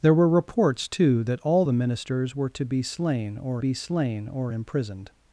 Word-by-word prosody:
There 155 -1 +8
were 170 +2 +6
reports, 170 - +2
too, 135 -11 +3
that 125 +1 -2
all 175 +5 +4
the 135 - +1
ministers 125 +2 -2
were 135 -2 -2
to 140 +2 -5
be 130 +1 -1
slain 125 -7 -3
or 130 -2 -5
be 130 +2 -1
slain 125 -7 -3
or 130 -3 -5
imprisoned." 110 -4 -6
130 Hz, 190 wpm, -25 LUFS, 120-155 Hz, -, There